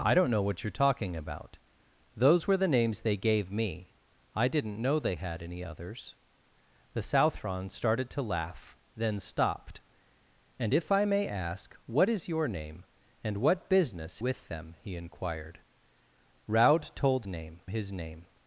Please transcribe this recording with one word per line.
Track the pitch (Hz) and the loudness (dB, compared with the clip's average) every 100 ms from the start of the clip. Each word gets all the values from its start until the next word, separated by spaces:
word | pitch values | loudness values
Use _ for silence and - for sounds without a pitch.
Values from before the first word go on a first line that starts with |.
"I | 104 | 4
don't | 143 156 | 4 4
know | 110 | 2
what | 101 95 | 2 0
you're | 107 | -4
talking | - 139 131 95 | 2 2 2 -4
about. | 82 78 76 - - _ _ _ _ _ 107 | -4 -6 -8 -10 -20 _ _ _ _ _ 2
Those | 127 170 185 | 4 4 4
were | 190 | 2
the | 185 | 4
names | 131 113 107 | 4 2 0
they | 113 104 | 0 2
gave | 110 107 95 | 2 2 0
me; | 104 110 85 90 _ _ _ _ | -2 -2 -4 -12 _ _ _ _
I | 98 127 | -2 0
didn't | 156 110 104 | 0 -2 -2
know | 123 156 | 0 0
they | 117 | 0
had | 85 90 82 | -2 -4 -6
any | 85 87 | -6 -6
others." | 87 82 90 117 - - _ _ _ _ _ _ _ | -8 -8 -10 -10 -12 -14 _ _ _ _ _ _ _
The | 117 | -4
Southron | - 139 151 - 104 92 95 | 0 2 2 0 -4 -4 -6
started | - 117 117 127 | -2 0 0 -2
to | - | -4
laugh, | 113 85 82 - - - _ 110 | -2 -2 -4 -10 -20 -20 _ -4
then | 113 104 | -2 -2
stopped. | - - 117 - - - _ _ _ _ _ _ _ - | -4 0 0 0 -10 -18 _ _ _ _ _ _ _ -4
"And | 113 | 0
if | 143 - | 0 2
I | 196 | 2
may | 208 202 202 | 2 0 0
ask, | 101 85 87 - - | -4 -4 -6 -10 -14
what | - 120 190 | -2 2 2
is | 214 - | 2 -2
your | 160 147 | -2 0
name, | 87 78 82 - _ _ _ | -2 -6 -12 -18 _ _ _
and | 110 101 | -4 2
what | 131 180 - | 2 2 2
business | 190 143 95 80 - | 2 2 -4 -8 -4
with | 120 127 - | -2 -4 -8
them?" | 80 80 82 | -10 -10 -12
he | 104 87 | -8 -8
inquired. | 85 - 90 80 80 - _ _ _ _ _ _ _ _ - | -8 -6 -4 -4 -8 -16 _ _ _ _ _ _ _ _ 0
Raud | 110 123 160 151 - | 4 6 6 0 0
told | 139 131 101 | 2 2 -2
name | 85 78 82 - | -6 -8 -12 -6
his | 110 98 | -4 -4
name. | 95 82 80 82 _ | -4 -6 -8 -16 _